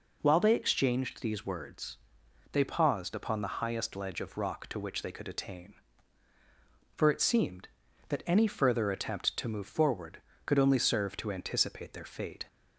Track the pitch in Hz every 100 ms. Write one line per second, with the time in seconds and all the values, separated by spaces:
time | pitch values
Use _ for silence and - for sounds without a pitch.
0 | _ _ 147 165 214 233 - - 131 123
1 | 127 - 113 107 - 87 76 185 - -
2 | _ - - _ - 143 135 - 156 104
3 | 87 107 - 107 101 - 117 113 - 98
4 | 98 92 95 - 98 - - 107 98 -
5 | 95 - - - - 92 92 - _ _
6 | _ _ _ _ _ _ _ _ _ -
7 | 151 - - 233 123 90 - _ _ _
8 | - 143 - 185 220 - 131 117 104 95
9 | - 104 - - 117 107 98 - 151 101
10 | 82 - _ _ - 139 135 135 - 113
11 | 101 - 107 92 - - - - 87 87
12 | 80 - 92 82 - _ _